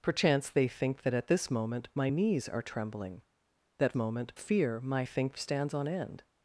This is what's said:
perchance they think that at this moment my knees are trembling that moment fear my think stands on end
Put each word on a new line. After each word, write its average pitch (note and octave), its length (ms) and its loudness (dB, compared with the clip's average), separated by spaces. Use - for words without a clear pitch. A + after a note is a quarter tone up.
perchance D3+ 480 4
they C3 180 4
think C3+ 360 -2
that B2+ 100 2
at B2 140 0
this - 240 2
moment A#2+ 420 -2
my C3+ 160 0
knees E3 400 0
are - 160 -4
trembling G#2 600 -6
that C3+ 180 2
moment A#2 380 -2
fear C3 480 2
my C3 220 -2
think C3+ 360 -2
stands C#3+ 360 -2
on C#3+ 140 -2
end E3 380 -6